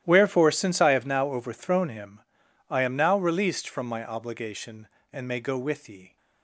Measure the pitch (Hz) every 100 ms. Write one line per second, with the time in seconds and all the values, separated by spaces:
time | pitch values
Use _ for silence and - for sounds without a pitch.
0 | - 180 202 180 156 - 190 175 160 135
1 | 123 135 143 127 120 113 - 185 170 107
2 | 101 104 _ _ _ _ _ 139 127 131
3 | 160 202 175 170 202 - - - 123 113
4 | 113 113 117 117 113 101 - 110 107 _
5 | _ 139 127 123 120 131 131 143 - 95
6 | 92 _ _ _